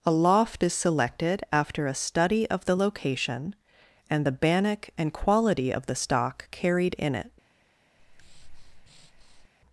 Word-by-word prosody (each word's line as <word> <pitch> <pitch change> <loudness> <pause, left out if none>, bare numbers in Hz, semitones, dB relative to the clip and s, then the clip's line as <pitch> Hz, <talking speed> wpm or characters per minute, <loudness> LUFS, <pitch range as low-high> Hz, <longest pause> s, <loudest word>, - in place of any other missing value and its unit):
"A 170 - +3
loft 180 +7 +4
is 175 0 +2
selected 165 +3 0
after 150 0 0
a 135 - -2
study 180 +11 +1
of 190 - -3
the 185 - +3
location 150 - -2 0.5
and 150 -1 0
the 140 - +1
bannock 190 +9 +1
and 155 -2 -2
quality 195 - +2
of 135 - -6
the 130 - -3
stock - - -2
carried 180 0 0
in 145 -3 -2
it. 235 - -7
170 Hz, 130 wpm, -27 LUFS, 145-195 Hz, 0.5 s, loft